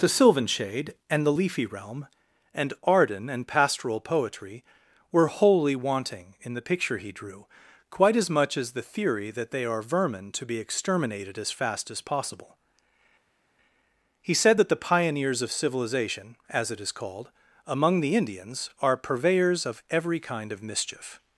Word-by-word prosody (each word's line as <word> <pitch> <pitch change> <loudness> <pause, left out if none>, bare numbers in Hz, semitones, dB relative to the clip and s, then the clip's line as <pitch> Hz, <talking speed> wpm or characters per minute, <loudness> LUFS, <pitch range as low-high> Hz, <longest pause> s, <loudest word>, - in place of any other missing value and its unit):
The 180 - +5
sylvan 215 - +7
shade 115 - -3 0.2
and 150 -1 +2
the 145 - +5
leafy 175 -2 0
realm 110 +8 -11 0.5
and 145 -2 -2
Arden 120 - +4
and 125 -3 -6
pastoral 140 -6 +2
poetry 115 -6 -4 0.5
were 165 -2 +6
wholly 165 -5 +5
wanting 130 -8 -4
in 120 - -11
the 120 - -6
picture 180 +5 -1
he 105 - -11
drew, 100 +1 -15 0.4
quite 195 +4 +5
as 220 -6 +2
much 145 -3 +2
as 130 -5 -4
the - - -6
theory 110 - -3
that 115 0 -7
they 130 -3 -3
are 115 -1 -2
vermin 110 - -2
to 135 - -5
be 120 -2 -5
exterminated 110 - -3
as - - -3
fast - - -4
as - - -6
possible. - - -6 1.7
He - - -2
said 220 +7 +7
that 200 -3 +5
the 160 - +3
pioneers 145 -8 +1
of 115 - -4
civilization, 120 -5 -2
as 115 0 -1
it 110 -2 -8
is 100 - -3
called, - - -11 0.4
among 160 +7 +3
the 155 +6 0
Indians 125 - -3
are 130 -2 +3
purveyors 175 +6 +2
of - - -7
every 165 0 0
kind 110 -4 -8
of 105 - -10
mischief. 105 -2 -5
135 Hz, 165 wpm, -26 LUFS, 110-170 Hz, 1.7 s, sylvan